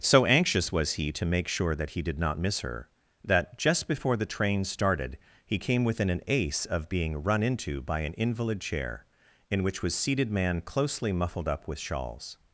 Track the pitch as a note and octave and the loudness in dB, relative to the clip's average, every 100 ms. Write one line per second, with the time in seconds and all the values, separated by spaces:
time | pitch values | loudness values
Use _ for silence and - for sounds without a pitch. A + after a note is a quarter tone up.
0 | - C3+ A#2+ C#3 F3+ F#2+ - F2 D2+ - | 6 6 8 4 4 0 2 0 0 0
1 | D2 - E2+ F2 F2 - F2 D#2 D#2 F#2 | -4 -2 0 0 0 -2 0 0 -2 -2
2 | E2 D2 D#2+ D2+ F#2 - B1+ A#1 - _ | -4 -2 -2 0 -2 -2 -6 -8 -12 _
3 | _ _ - F#2 F2 - D3+ E3+ - D3 | _ _ 2 2 2 -2 0 0 -2 -2
4 | C3+ A#2 G#2+ - G#2 G2+ F#2+ - G2 E2+ | 0 0 -2 0 2 2 0 0 2 2
5 | B1+ C2 - - _ G2 - B2 A#2+ A2+ | -2 -8 -18 -20 _ -2 2 2 2 2
6 | G2 F2 - C3+ D#2+ - - E2+ D#2 F#2 | 0 0 0 0 0 -4 -2 -4 0 -2
7 | D#2+ D2 E2+ G#2+ A#2 B2+ - C#2 C2 D#2 | 0 -2 0 2 2 -2 -4 -4 -2 -2
8 | D2+ - A2+ A#2 A#2 G2+ - D#2 B1+ A1+ | -4 -2 -2 0 -2 -2 -2 -4 -4 -8
9 | _ _ _ _ _ G2 F#2+ - F2+ - | _ _ _ _ _ 0 0 0 -2 0
10 | - C3+ B2 G2+ F#2 E2+ - - C#3+ - | 0 0 2 2 2 0 -2 0 0 0
11 | A2+ F2+ F2 F2+ D#2 C#2+ - D2+ - C#2 | 0 0 0 -2 -2 -2 -4 -8 -4 -4
12 | B1 A#1 - - _ | -4 -10 -14 -16 _